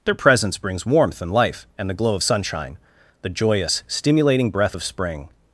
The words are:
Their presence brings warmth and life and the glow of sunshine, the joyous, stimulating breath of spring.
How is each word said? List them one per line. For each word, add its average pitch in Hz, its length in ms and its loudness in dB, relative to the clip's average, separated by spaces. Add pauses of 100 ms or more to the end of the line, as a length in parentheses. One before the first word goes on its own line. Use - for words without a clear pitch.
Their 208 120 0
presence 113 420 4
brings 92 260 -6
warmth 123 380 2
and 85 100 -6
life 113 460 0
and 98 120 -6
the 95 60 -4
glow 107 200 0
of 92 80 -4
sunshine, 90 560 -4 (460)
the 95 80 -6
joyous, 101 560 0
stimulating 143 640 2
breath 98 260 0
of 87 80 -8
spring. 82 460 -6 (240)